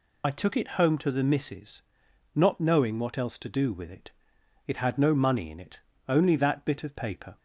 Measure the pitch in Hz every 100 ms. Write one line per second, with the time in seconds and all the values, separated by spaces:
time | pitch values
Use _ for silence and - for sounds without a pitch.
0 | _ _ 143 139 202 254 - - 170 151
1 | 143 131 135 143 - 92 104 - _ _
2 | _ _ _ 147 185 - 160 160 117 113
3 | 120 131 123 - 113 135 135 90 85 95
4 | - _ _ _ _ _ - - 127 139
5 | 147 147 131 123 80 80 - - _ _
6 | - 135 180 147 143 - - 143 147 -
7 | 113 90 - 92